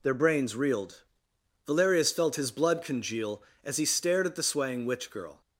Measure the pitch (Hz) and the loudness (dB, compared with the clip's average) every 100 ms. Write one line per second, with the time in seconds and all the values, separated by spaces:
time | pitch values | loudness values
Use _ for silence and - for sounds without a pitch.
0 | 139 127 160 151 127 110 143 113 95 - | 0 4 4 4 0 0 0 0 -4 -14
1 | _ _ _ _ _ _ - 151 190 175 | _ _ _ _ _ _ -2 2 4 4
2 | 147 - 160 151 131 127 165 170 165 127 | 2 2 0 0 -4 0 2 2 -2 -4
3 | 110 110 107 107 - _ - 139 151 - | -4 -4 -4 -8 -14 _ -8 -2 0 0
4 | 175 180 180 160 147 147 131 123 120 123 | 2 2 0 -2 -2 0 -2 -2 -2 -4
5 | - 107 82 71 _ | -6 -10 -12 -16 _